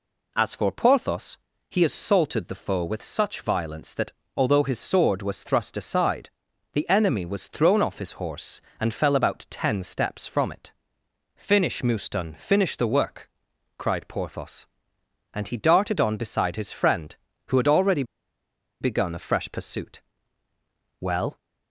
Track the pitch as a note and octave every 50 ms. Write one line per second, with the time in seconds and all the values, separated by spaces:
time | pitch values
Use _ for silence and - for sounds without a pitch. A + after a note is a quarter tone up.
0 | _ _ _ _ _ _ _ A2 A2 - - - G#2+ G2 - - - A#3+ C4+ B3+
1 | - - E2+ F#2 - - - _ _ _ _ _ _ _ - F#3 F3 D3+ - -
2 | - - G3+ F#3+ D#3 - - A#2 F2+ - F#2+ - - - F#2+ F2+ F2 E2+ A2 -
3 | - - - - G#3+ - - - - A#2 G2+ F2+ E2 D#2 D#2 D#2 - - - -
4 | A2 - _ _ _ _ _ - C3 B2 C#3+ D3 C3+ C3+ B2+ - - - - F#3+
5 | D#3+ A2+ G2 F2+ F#2+ G2 G2 - - - C#3 A#2+ - - - G#2 - - - F3+
6 | F3 A#2+ E2+ B1+ - - _ _ _ _ _ _ _ _ _ D3 D#3+ - F3+ G#3+
7 | G#3+ F#3+ C3 G2+ F2 E2+ G2 G2 - - - - D3 F3 G3+ G#3+ D#3+ G2 - -
8 | G2 - - - F2+ E2 D2 - - - - - _ - _ - A2+ A#2 - -
9 | D#3 C#3+ C#3+ C3+ B2 G2+ - _ - _ - - - D3 A2+ F#2+ F#2 - - -
10 | B2 - - - - - - D3 C3+ F#2+ - _ - - _ _ _ _ _ _
11 | _ _ _ _ _ _ _ _ - - G3+ G3+ F#3 B2+ - - - A#2+ A#2 G#2
12 | - - - G2 E2+ E2 D2 - - - G3 G#3 G3 - - - B2+ G#2+ A#2 C#3
13 | - - _ - - _ _ _ _ _ _ _ _ _ _ - - A#2 F#2+ F2
14 | - - - G#2 F2+ E2+ - E2+ D2 - - - - _ _ _ _ _ _ _
15 | _ _ _ _ _ _ - G#2 G#2 - B2 G#2+ - D#3+ E3 F#3 G3+ - G#3 D#3+
16 | C3+ G#2+ G#2+ G2+ A2+ - - A2+ F#2+ F2+ F2 - G#2+ - - - - D#3+ A#2+ F2+
17 | D#2 D2+ - _ _ _ _ _ _ - C3+ B2+ A#2 C#3+ D3 E3+ F#3+ G3 F#3 D3
18 | B2+ - _ _ _ _ _ _ _ _ _ _ _ _ _ _ - B2+ G#2+ A#2+
19 | G2+ F2 E2 D#2+ - - B2 F#2+ - - - A2+ - - - G#2+ E2 - - -
20 | _ _ _ _ _ _ _ _ _ _ _ _ _ _ _ _ _ _ _ _
21 | F#2 F2+ F2 F2+ G2 C3+ - _ _ _ _ _ _ _